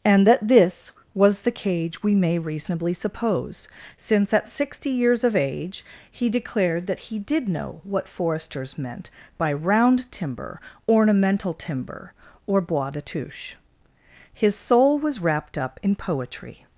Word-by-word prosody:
And 200 -1 +6
that 230 -1 +6
this 190 -8 +5 0.2
was 200 0 +4
the 240 - +1
cage 170 -7 -3
we 210 -1 +2
may 170 -3 +2
reasonably 165 +2 -3
suppose, 215 +5 -4 0.3
since 205 -1 +1
at 215 0 +2
sixty 285 +3 -4
years 245 -2 +2
of 240 -4 +2
age 160 +4 -2 0.3
he 240 -1 -1
declared 185 -7 -1
that 190 - -3
he 220 -2 -8
did 255 +2 -2
know 160 -1 -5
what 195 -1 -3
foresters 160 -6 -5
meant 140 +6 -8 0.3
by 165 -2 0
round 230 - +3
timber, 170 - -7 0.3
ornamental 200 -4 +4
timber, 145 -5 -8 0.3
or 195 0 +3
bois 145 -6 -2
de 145 - -7
touche. - - -9 0.8
His 210 -3 +2
soul 255 +6 +4
was 290 -7 -3
wrapped 150 -3 -1
up 130 0 -5
in 200 0 +1
poetry. 140 -11 -7
195 Hz, 145 wpm, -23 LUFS, 165-220 Hz, 0.8 s, And